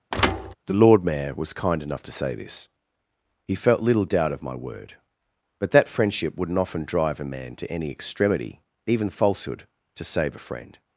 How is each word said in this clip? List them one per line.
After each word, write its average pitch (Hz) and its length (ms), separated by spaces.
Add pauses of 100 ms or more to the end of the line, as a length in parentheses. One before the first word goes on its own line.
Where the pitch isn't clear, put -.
(680)
The 95 60
lord 107 320
mayor 71 300
was 78 200
kind 85 300
enough 71 200
to 76 100
say 67 220
this - 340 (760)
he 98 80
felt 117 260
little 110 240
doubt 82 280
of 71 100
my 65 120
word, 58 400 (640)
but - 140
that 143 160
friendship 101 480
wouldn't 87 220
often 90 260
drive 78 360
a 73 40
man 65 320
to - 140
any 82 200
extremity, 73 680 (260)
even 110 240
falsehood, - 540 (320)
to - 80
save 76 320
a - 20
friend. - 420 (180)